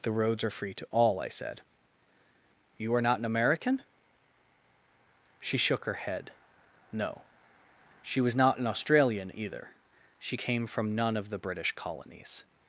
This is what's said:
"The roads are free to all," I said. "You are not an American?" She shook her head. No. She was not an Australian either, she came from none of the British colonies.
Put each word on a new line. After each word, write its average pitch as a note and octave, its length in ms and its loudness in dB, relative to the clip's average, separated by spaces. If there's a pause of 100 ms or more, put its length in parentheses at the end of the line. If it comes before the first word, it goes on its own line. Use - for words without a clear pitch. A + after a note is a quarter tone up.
"The A#2 80 0
roads A2 320 2
are A2+ 60 0
free G2+ 260 -8
to - 140 -12
all," A2 300 4
I C2 100 -6
said. - 320 -8 (1160)
"You A2+ 180 0
are A#2+ 60 4
not A#2 180 4
an A#2 60 -4
American?" C3 580 2 (1600)
She - 160 -2
shook - 260 0
her G#2 120 -4
head. - 360 -8 (640)
No. G#2+ 320 -4 (760)
She - 200 -2
was A#2+ 140 2
not C3 240 6
an B2 80 0
Australian A2+ 680 4
either, G2+ 400 -8 (420)
she - 200 -6
came A#2+ 320 0
from G#2+ 280 0
none A2+ 220 2
of G2+ 140 -2
the G2+ 80 -4
British F2+ 340 -4
colonies. - 720 -10 (260)